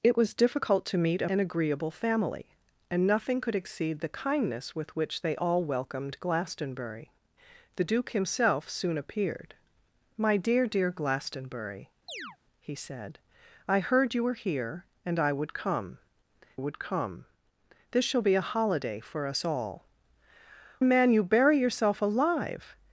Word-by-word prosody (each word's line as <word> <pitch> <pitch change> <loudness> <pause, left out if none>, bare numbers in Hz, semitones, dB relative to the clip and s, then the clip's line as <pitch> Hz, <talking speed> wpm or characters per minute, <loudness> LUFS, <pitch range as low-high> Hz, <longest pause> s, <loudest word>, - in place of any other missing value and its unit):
It 235 0 +6
was 230 -3 +4
difficult 240 -5 +3
to 185 - -1
meet 170 +1 +2
a 175 - 0
and 190 +2 +2
agreeable 160 -4 -1
family, 225 +6 -1 0.4
and 180 +1 +2
nothing 220 +6 +2
could 230 -4 -2
exceed 160 -5 -3
the 165 - -4
kindness 215 - -2
with 155 0 -7
which 160 +2 -3
they 160 -3 0
all 175 0 +1
welcomed 135 -1 -5
Glastonbury. 135 - -4 0.7
The 180 - +1
Duke 230 +6 0
himself 220 +2 +2
soon 170 -5 -2
appeared. 200 +8 -4 0.6
'My 215 -1 +3
dear, 240 +6 +3
dear 190 -4 +1
Glastonbury,' 130 - -5 0.7
he - - -10
said, - - -10 0.5
'I 195 +1 +4
heard 255 +3 +3
you 240 - +1
were 250 +1 0
here, 170 - -4 0.2
and 170 -1 -2
I 145 -2 +3
would 145 +1 -3
come - - -3 0.6
would 140 +2 -6
come. - - -4 0.7
This 245 0 +3
shall 250 -1 +2
be 200 -3 +5
a 190 - +4
holiday 170 - -1
for 145 +4 -6
us 140 +5 -1
all. 160 - -4 1.0
Man, 255 -1 +7
you 215 -1 +6
bury 260 +10 +6
yourself 225 -5 +2
alive! 290 - 0
185 Hz, 145 wpm, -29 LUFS, 150-230 Hz, 1.0 s, Man